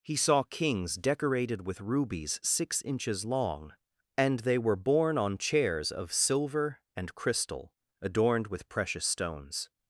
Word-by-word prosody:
He 155 Hz, -, -6 dB
saw 145 Hz, -1 st, +5 dB
kings 115 Hz, -, -1 dB
decorated 125 Hz, -3 st, -1 dB
with 95 Hz, -, -6 dB
rubies 100 Hz, -, -2 dB
six 170 Hz, -, +2 dB
inches 120 Hz, -8 st, -3 dB
long; 105 Hz, -, -3 dB, 0.4 s
and 135 Hz, -1 st, +3 dB
they 125 Hz, +2 st, +2 dB
were 115 Hz, -3 st, +2 dB
borne 150 Hz, -, +3 dB
on 100 Hz, -1 st, -1 dB
chairs 145 Hz, -, +1 dB
of 85 Hz, -, -8 dB
silver 145 Hz, -, +2 dB, 0.2 s
and 90 Hz, -2 st, -8 dB
crystal, -, -, -2 dB, 0.3 s
adorned 110 Hz, +3 st, +2 dB
with 90 Hz, -2 st, -9 dB
precious -, -, -2 dB
stones. 75 Hz, -4 st, -3 dB
120 Hz, 140 wpm, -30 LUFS, 95-140 Hz, 0.4 s, saw